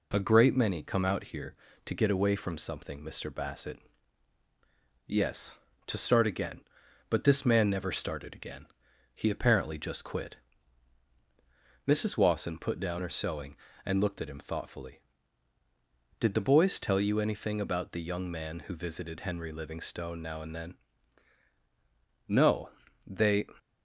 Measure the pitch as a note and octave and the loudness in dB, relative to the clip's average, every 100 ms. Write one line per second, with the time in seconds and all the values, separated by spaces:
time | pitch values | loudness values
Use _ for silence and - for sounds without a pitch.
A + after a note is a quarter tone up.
0 | _ G#2 F#2+ A2 B2+ C3 A2 F2 - G2 | _ -2 6 8 8 4 0 -2 -2 0
1 | F#2 G2 - - - - - _ - F#2 | 0 0 -4 -10 -10 -14 -20 _ -8 0
2 | G#2+ F#2+ G2+ G2+ - D#2+ - D2 - C#2+ | 0 2 2 0 -4 -4 -6 -6 -10 -10
3 | D2+ - D2+ C#2 C#2+ C#2 - - _ _ | -8 -8 -8 -6 -6 -6 -8 -10 _ _
4 | _ _ _ _ _ _ _ _ _ _ | _ _ _ _ _ _ _ _ _ _
5 | - G#2 D#2+ - - - _ _ - G#2+ | -4 -2 0 -2 -6 -8 _ _ -4 2
6 | - A#2+ A2 - F#2+ - _ _ _ _ | 4 6 4 -2 -6 -8 _ _ _ _
7 | _ A2 - - B2 A2+ G2+ G2 F#2 - | _ 2 4 6 6 4 4 0 -2 -2
8 | - D#2 - - F2 C#2 D2+ _ _ _ | -2 -6 -8 -12 -12 -12 -16 _ _ _
9 | _ - A2 G2+ B2+ G#2+ D2+ D#2 - - | _ -4 -2 2 4 4 2 -6 -4 -6
10 | - - - - _ _ _ _ _ _ | -4 -6 -6 -14 _ _ _ _ _ _
11 | _ _ _ _ _ _ _ _ - - | _ _ _ _ _ _ _ _ 2 4
12 | G3+ - F#2+ E2 - D#2+ - - F2+ F2 | 4 6 4 4 -2 -4 -4 -2 -4 -4
13 | F2+ - F#2 D#2 C#2+ - - - - G2 | -2 -2 -2 -4 -8 -14 -20 -12 -2 2
14 | G2+ - D2 C#2+ - E2 - - B1+ C2 | 0 -2 -10 -10 -6 -6 -6 -12 -14 -16
15 | _ _ _ _ _ _ _ _ _ _ | _ _ _ _ _ _ _ _ _ _
16 | _ _ A2+ G#2 G2 C#3+ F#3 - - G2 | _ _ 0 0 4 4 4 0 2 2
17 | G#2 G#2+ G#2+ G#2 G#2+ G#2+ G2 F2+ E2+ F2+ | 2 0 -2 -4 -4 -4 -2 -4 -4 -8
18 | E2 F2+ F2+ E2 D#2 D#2+ - E2 E2+ F2 | -6 -6 -4 -6 -6 -8 -8 -6 -4 -4
19 | E2 E2 F#2+ E2+ E2 D#2 D#2+ D#2+ - - | -6 -6 -6 -6 -6 -8 -8 -4 -4 -4
20 | E2+ E2+ D#2+ D#2+ D#2+ D#2+ E2 - _ _ | -6 -8 -8 -8 -8 -8 -10 -14 _ _
21 | _ _ _ _ _ _ _ _ _ _ | _ _ _ _ _ _ _ _ _ _
22 | _ _ - G#2+ D3 D#2 - _ _ _ | _ _ 0 4 6 4 -6 _ _ _
23 | - G2 G#2+ G2+ - - _ _ | -16 0 2 2 -2 -14 _ _